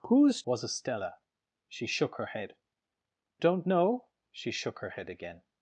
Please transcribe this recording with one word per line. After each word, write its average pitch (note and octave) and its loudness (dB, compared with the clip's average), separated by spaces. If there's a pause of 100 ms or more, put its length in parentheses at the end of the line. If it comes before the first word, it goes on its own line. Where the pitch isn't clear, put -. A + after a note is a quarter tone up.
"Whose C#4 6
was A#2+ 0
Estella?" G#2 -4 (520)
She - -8
shook - -2
her A2 -4
head. G#2 -10 (840)
"Don't F3 2
know?" F#3+ 2 (260)
She - -8
shook - -6
her G2+ -8
head F#2+ -10
again. E2+ -12 (200)